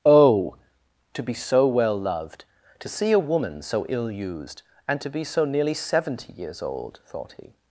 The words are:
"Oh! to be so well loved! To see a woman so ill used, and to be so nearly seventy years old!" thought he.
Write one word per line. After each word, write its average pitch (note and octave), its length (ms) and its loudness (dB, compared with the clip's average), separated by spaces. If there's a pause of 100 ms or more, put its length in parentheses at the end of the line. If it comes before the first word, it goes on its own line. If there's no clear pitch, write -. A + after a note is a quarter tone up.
"Oh! C3+ 520 6 (580)
to - 80 -8
be A#2+ 140 -6
so C3 320 2
well A#2 280 2
loved! F2 500 -6 (340)
To - 100 -12
see G#3+ 220 -2
a G#3+ 80 6
woman C#3 420 -2
so G#2 260 -2
ill A#2+ 220 -4
used, F#2 540 -8 (240)
and C#3+ 120 -2
to C#3 120 -8
be D#3 120 -6
so D#3 220 0
nearly D3 300 0
seventy - 580 -4
years E2+ 300 -10
old!" B1+ 420 -8
thought - 280 -12
he. - 200 -20 (160)